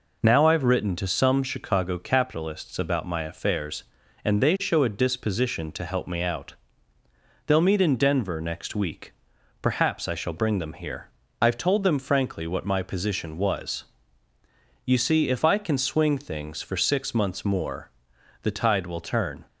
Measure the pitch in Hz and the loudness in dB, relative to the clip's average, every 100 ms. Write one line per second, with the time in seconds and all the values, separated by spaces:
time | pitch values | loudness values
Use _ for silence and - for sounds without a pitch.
0 | _ _ 110 127 156 160 127 123 101 87 | _ _ 4 6 6 4 4 4 2 -2
1 | 95 - 131 135 131 - - 95 90 90 | -2 2 2 2 0 -8 0 0 0 -4
2 | - 131 127 82 80 76 - - 85 85 | 2 0 2 -4 -6 -6 -8 -6 -2 -2
3 | 80 85 80 - 107 85 76 - - _ | -2 -4 -4 -4 -2 -2 -4 -10 -14 _
4 | _ _ 110 104 135 190 - 160 123 101 | _ _ 0 4 2 2 2 2 2 2
5 | 127 - 110 98 123 - 80 - 85 92 | 0 0 -2 0 -2 -2 -6 -6 -4 -4
6 | - 85 87 76 - - _ _ _ _ | -2 -2 -2 -4 -8 -20 _ _ _ _
7 | _ _ _ _ - 156 175 202 175 123 | _ _ _ _ 0 4 4 4 2 4
8 | 139 143 92 80 82 82 - 104 92 - | 2 2 0 -4 -4 -6 -6 -2 -2 -4
9 | - _ _ _ _ _ 117 - 156 - | -18 _ _ _ _ _ -2 0 -2 -2
10 | - 85 - 80 110 101 80 - 82 65 | -6 -4 -6 -2 0 0 -4 -8 -8 -10
11 | - _ _ _ 117 117 180 202 190 143 | -12 _ _ _ 2 2 0 2 2 0
12 | - 139 131 - 82 87 - 95 92 92 | 2 0 0 -4 -4 -2 0 -2 -2 -2
13 | 101 98 80 80 98 76 - - - _ | -2 -2 -6 -2 -2 -2 -6 -10 -12 _
14 | _ _ _ _ _ _ _ _ - 127 | _ _ _ _ _ _ _ _ 0 0
15 | - 160 151 123 160 208 208 139 - 156 | 2 2 2 2 2 2 0 -2 0 0
16 | 156 143 - 76 76 76 - 90 - 139 | 2 0 -4 -6 -6 -10 -6 -2 0 0
17 | - 113 101 - 104 98 76 69 - _ | 0 0 0 -2 -2 0 -2 -6 -12 _
18 | _ _ _ _ 107 - 117 101 87 85 | _ _ _ _ -4 0 2 2 0 -6
19 | - 117 87 73 - _ | -2 -2 -2 -6 -14 _